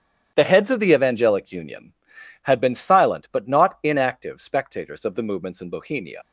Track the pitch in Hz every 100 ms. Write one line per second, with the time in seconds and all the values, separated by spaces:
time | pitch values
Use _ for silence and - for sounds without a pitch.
0 | _ _ _ - 139 190 202 247 196 143
1 | 131 113 117 98 - 90 76 52 - _
2 | _ - - - - 127 127 120 - 190
3 | 139 80 _ 127 104 143 185 - 151 147
4 | 127 - - - - 139 - - 78 73
5 | 107 92 113 98 92 90 90 85 - 147
6 | 85 67 -